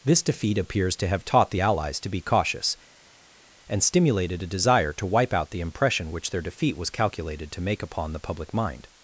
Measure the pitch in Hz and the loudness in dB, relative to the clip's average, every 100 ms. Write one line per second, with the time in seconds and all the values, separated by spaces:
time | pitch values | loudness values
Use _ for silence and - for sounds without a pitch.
0 | 131 165 - - 107 104 - 104 92 - | 4 4 2 0 0 0 0 0 0 0
1 | 92 95 - 127 101 95 98 92 76 73 | 0 -2 4 4 4 2 2 2 -2 -6
2 | 101 95 - 110 82 - - - - - | -4 -6 2 2 2 -2 -4 -6 -12 -20
3 | - - - - - - - 101 - 175 | -20 -20 -20 -20 -20 -20 -4 0 4 4
4 | 165 101 87 90 90 92 107 123 78 - | 4 4 0 -4 -4 0 4 4 2 -2
5 | 95 110 127 92 76 87 85 - 135 - | 0 2 2 0 -2 -4 -6 0 0 0
6 | 80 85 - 92 82 - 151 82 85 - | -4 -6 -4 -4 -6 -2 -2 -2 -6 0
7 | 107 - 78 76 78 - 92 107 92 - | -2 -2 -8 -8 -10 -6 -4 -4 -4 -6
8 | 80 78 - 82 78 113 104 64 - - | -6 -6 -8 -8 -4 -2 -4 -6 -16 -20